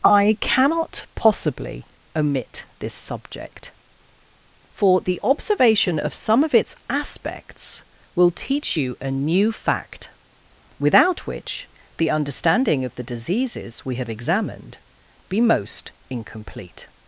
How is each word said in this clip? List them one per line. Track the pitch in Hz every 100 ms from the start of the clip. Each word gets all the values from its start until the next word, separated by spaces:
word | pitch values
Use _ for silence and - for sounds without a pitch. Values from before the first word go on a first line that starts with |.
I | 202 202 202 214
cannot | - - 277 330 - - -
possibly | - 220 - 156 - 120 113 - _ _
omit | 156 147 139 - - - _
this | 127
subject, | - - 117 - - 57 - - _ _ _ _ _ _ _ _ _ _
for | - 196 185
the | - 180
observation | 220 285 - 403 247 220 - 160
of | 143
some | - - 233
of | 311
its | 226 - - -
aspects | 269 294 - - - - - - - _ _ _
will | - 175
teach | - - 285 -
you | 165 127 -
a | 135
new | 135 143 180 214
fact, | 214 - 117 - - - _ _ _ _ _ _ -
without | 143 190 277 339 -
which | 123 - - - - - -
the | 160
understanding | 156 143 - 165 190 254 139
of | 127
the | -
diseases | 120 120 117 214 262 - 98 -
we | 131 123
have | 117
examined | 110 127 202 170 101 127 - _ _ _ _ _
be | 202
most | 233 127 98 - - _ _
incomplete. | 123 110 110 107 120 92 - - _